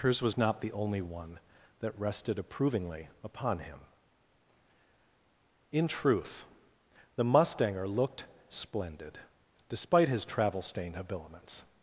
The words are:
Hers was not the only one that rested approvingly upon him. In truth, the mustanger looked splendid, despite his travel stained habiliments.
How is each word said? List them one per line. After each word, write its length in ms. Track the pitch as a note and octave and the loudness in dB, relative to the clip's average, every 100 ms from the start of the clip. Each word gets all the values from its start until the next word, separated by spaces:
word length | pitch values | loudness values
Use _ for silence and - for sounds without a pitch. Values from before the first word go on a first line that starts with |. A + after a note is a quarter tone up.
Hers 180 | C3 B2 | 4 4
was 160 | A#2+ | 2
not 260 | A2 A2 - | 4 2 2
the 100 | G#2+ | -4
only 300 | G#2 G#2 G2+ | -2 -2 -2
one 360 | F2 E2+ E2 E2+ _ - - _ | -4 -8 -10 -14 _ -20 -20 _
that 180 | A2 G#2 | -6 -2
rested 420 | G#2 - - G2+ | -2 -2 -4 -4
approvingly 680 | F2+ - C#3 A2+ F2+ D#2+ D#2 - | -6 0 0 2 -4 -8 -12 -14
upon 380 | - - B2+ F2+ | -14 -6 -2 -2
him. 220 | D#2+ - - _ _ _ _ _ _ _ _ _ _ _ _ _ _ _ _ _ _ | -6 -16 -20 _ _ _ _ _ _ _ _ _ _ _ _ _ _ _ _ _ _
In 160 | D3+ E3 | 0 0
truth, 560 | - C#3+ G#2 D#2 - - - _ _ _ - _ - | 2 4 2 0 -14 -18 -20 _ _ _ -20 _ -2
the 80 | |
mustanger 600 | A#2+ C#3 E3 - A2 F#2+ | 6 6 6 2 0 0
looked 380 | F#2+ G#2 C3+ - - - _ | -2 0 0 -2 -16 -20 _
splendid, 720 | - - G#2+ F2 D#2 D2+ - - _ _ _ _ | -12 -6 -6 -6 -10 -14 -16 -20 _ _ _ _
despite 400 | A#2 - F3 D#3+ | -8 4 6 6
his 160 | A#2+ | 2
travel 380 | - - G#2+ F#2+ | 0 2 2 0
stained 340 | - - F2 | -6 -6 -6
habiliments. 720 | E2+ F#2 F#2+ D#2+ E2+ - - - _ | -8 -6 -8 -8 -16 -12 -12 -14 _